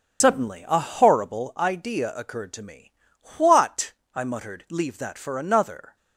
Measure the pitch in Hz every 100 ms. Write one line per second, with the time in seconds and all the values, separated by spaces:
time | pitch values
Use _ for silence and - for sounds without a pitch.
0 | _ _ 262 135 117 87 - 165 151 -
1 | 240 135 101 110 127 - 180 185 233 214
2 | 120 - 117 120 98 - 101 71 _ _
3 | _ _ _ - 320 311 135 - - _
4 | _ 131 127 120 104 92 _ 165 156 -
5 | 113 - - 131 165 220 185 82 - _
6 | _